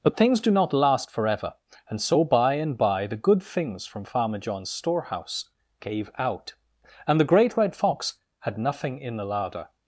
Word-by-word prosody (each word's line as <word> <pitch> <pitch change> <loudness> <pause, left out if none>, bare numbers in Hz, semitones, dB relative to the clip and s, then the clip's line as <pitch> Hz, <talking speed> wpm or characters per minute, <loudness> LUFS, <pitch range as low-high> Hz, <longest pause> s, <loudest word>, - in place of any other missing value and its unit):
But - - +3
things 235 +2 +5
do 225 0 +2
not 190 -6 +3
last 140 -2 +3
forever, 110 -2 -2 0.4
and 110 -1 -6
so 155 - +4
by 130 -3 +4
and 150 -3 -3
by 100 -1 +1
the 110 - -6
good 185 - +3
things 170 - -5
from 105 - -11
Farmer 110 0 -2
John's 100 -3 -6
storehouse 170 -1 -4 0.3
gave 105 -1 -6
out, - - -4 0.5
and 150 +1 +3
the 155 - +6
Great 215 +10 +5
Red 210 -6 +2
Fox - - -1 0.3
had - - -6
nothing 140 +2 -3
in 120 -3 -7
the 100 - -6
larder. 100 0 -5
135 Hz, 180 wpm, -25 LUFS, 105-170 Hz, 0.5 s, the